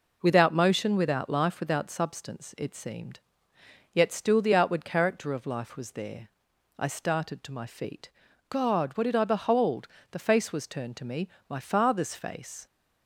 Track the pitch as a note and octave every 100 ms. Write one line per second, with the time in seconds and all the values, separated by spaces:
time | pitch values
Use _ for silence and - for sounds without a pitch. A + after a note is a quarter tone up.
0 | _ _ F3 F3 E3 D#3+ F3+ F#3+ G#3+ G3+
1 | D#3+ C3+ - C#3+ E3 - D#3+ D3+ - -
2 | E3 - - - - - C#3 - A#2+ A2+
3 | A2+ B2 _ _ _ _ - - _ E3+
4 | E3+ - - A3 G#3+ F#3+ F3 E3+ - E3+
5 | F3+ F#3 D3 C3+ C#3+ A#2+ A#2 - A#2+ -
6 | G#2 G#2+ A#2 _ _ _ _ - C#3+ -
7 | - D#3+ D#3 C3+ - C3+ A#2 - A2+ -
8 | - _ _ _ _ C4+ B3 G3 C#3 -
9 | A#3 A#3+ G#3+ A3 - A#3+ G#3 A#2 - -
10 | _ - - A3 - D#3 - D3+ B2 A#2+
11 | B2 C3+ F#3 _ _ C#3 - G3+ A#3+ G#3
12 | D3+ - - - - - - _ _ _